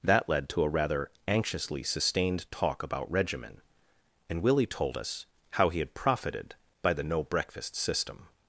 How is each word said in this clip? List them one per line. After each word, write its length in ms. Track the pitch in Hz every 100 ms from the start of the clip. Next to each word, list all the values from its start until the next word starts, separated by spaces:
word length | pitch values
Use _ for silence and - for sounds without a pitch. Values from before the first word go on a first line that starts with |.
That 240 | - 104 -
led 220 | 76 69
to 140 | -
a 60 | 76
rather 420 | 78 76 73 69 _ -
anxiously 560 | 107 110 78 - 71
sustained 680 | - - - 92 92 92 -
talk 300 | - 82 67
about 300 | - 69 -
regimen, 500 | 90 92 65 57 50 _ _ _ _ _ _ -
and 120 | 85
Willie 240 | 107 139
told 320 | 117 - 69 60
us 300 | - - - _ _
how 180 | - 90
he 100 | 85
had 140 | 73
profited 640 | - 135 123 - 65 50 - _ _
by 120 | 90
the 100 | 76
no 200 | 73 82
breakfast 540 | 73 - - - - -
system. 520 | - - - - 95 _